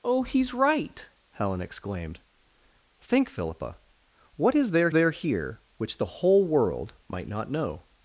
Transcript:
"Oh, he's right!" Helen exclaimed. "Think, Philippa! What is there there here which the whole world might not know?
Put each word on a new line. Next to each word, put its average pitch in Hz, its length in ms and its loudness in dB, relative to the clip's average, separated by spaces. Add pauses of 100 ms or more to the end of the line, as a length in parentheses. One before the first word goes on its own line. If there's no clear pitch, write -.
"Oh, 254 200 2
he's 254 300 0
right!" 269 540 0 (260)
Helen 95 280 -2
exclaimed. 87 600 -8 (800)
"Think, 262 300 0
Philippa! - 480 -6 (580)
What 196 200 2
is 240 160 2
there 170 200 2
there 165 180 4
here 101 520 -4 (160)
which - 200 -6
the - 240 -6
whole 190 240 6
world 113 480 0 (160)
might 90 180 -6
not 107 220 -6
know? 117 320 -4 (240)